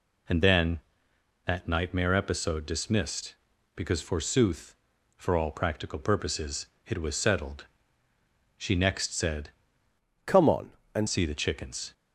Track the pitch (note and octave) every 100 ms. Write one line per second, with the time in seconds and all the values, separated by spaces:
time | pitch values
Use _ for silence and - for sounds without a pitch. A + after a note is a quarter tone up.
0 | _ _ - F2 F#2+ F2+ E2 E2 _ _
1 | _ _ _ _ - F2+ - E2 F2+ F#2
2 | F2+ G2 - F2 - D#2 D2+ D#2+ - G#2+
3 | D#2+ - - - _ _ _ - G2 F2+
4 | - F2 - C3+ G#2+ E2 - _ _ _
5 | _ _ - F2 D#2 - F2 D2+ - -
6 | - G2+ - - D2+ C#2+ - _ - -
7 | D#2 - A2 F2+ C#2 C#2+ - _ _ _
8 | _ _ _ _ _ _ - F2+ F#2+ -
9 | - - E2+ D2+ D2+ _ _ _ _ _
10 | _ _ - G3 C#3+ E2 - - _ G#2+
11 | G#2+ - E2 D2 - D#2+ C2 - - _
12 | _